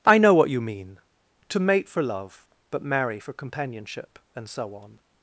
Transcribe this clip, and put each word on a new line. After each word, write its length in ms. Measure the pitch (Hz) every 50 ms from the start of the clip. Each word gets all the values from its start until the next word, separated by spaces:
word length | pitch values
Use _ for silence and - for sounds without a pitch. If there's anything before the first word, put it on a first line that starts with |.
| _
I 120 | 220 214
know 160 | 220 214 208 185
what 160 | 160 147 143
you 120 | 135 123
mean. 360 | 113 110 104 98 95 95 98 _ _ _ _ _ _ _ _ _ _ _
To 100 | - 202
mate 280 | 185 190 196 196 -
for 140 | - - 180
love 420 | 151 120 104 95 98 95 - _ _ _ _ _ _ _
but 100 | - 139
marry 380 | 131 143 139 135 131 120 110
for 160 | 104 - -
companionship, 840 | 131 - 143 127 - 151 143 131 117 107 104 - - - - _ _ - _ _ _
and 120 | - 120 104
so 260 | - 135 117 101 104
on?' 240 | 101 101 104 110 104 _ _ _ _